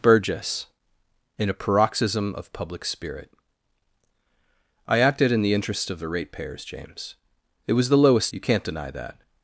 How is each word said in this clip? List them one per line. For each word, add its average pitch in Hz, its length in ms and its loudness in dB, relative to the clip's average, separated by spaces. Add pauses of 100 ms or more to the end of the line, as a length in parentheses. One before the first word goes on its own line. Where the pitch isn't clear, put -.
BURGESS 101 640 2 (720)
(in 107 100 -2
a 95 60 -2
paroxysm 104 800 2
of - 200 -12
public 85 320 -10
spirit). - 440 -10 (1600)
I 113 120 2
acted 131 320 4
in 110 120 2
the 104 100 2
interest 101 380 -2
of 87 80 -8
the 82 80 -8
ratepayers, 80 580 -8
James. - 500 -14 (520)
It 113 60 0
was 123 160 2
the 139 100 6
lowest: 131 340 4
you - 100 -10
can't 110 240 0
deny 76 260 -8
that. 65 260 -12 (260)